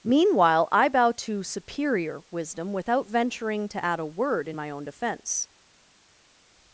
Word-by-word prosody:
Meanwhile, 230 Hz, -, +6 dB
I 270 Hz, -, +6 dB
bow 245 Hz, -4 st, +5 dB
to 215 Hz, -4 st, -5 dB
superior 200 Hz, -, -3 dB
wisdom, 170 Hz, +2 st, -6 dB
without 235 Hz, +7 st, 0 dB
venturing 225 Hz, -2 st, -1 dB
to 195 Hz, -3 st, -6 dB
add 170 Hz, -1 st, 0 dB
a 160 Hz, -, -4 dB
word 170 Hz, -, -2 dB
in 160 Hz, -1 st, -8 dB
my 150 Hz, -1 st, -7 dB
own 145 Hz, 0 st, -9 dB
defense. 145 Hz, +12 st, -3 dB
205 Hz, 145 wpm, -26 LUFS, 165-240 Hz, -, Meanwhile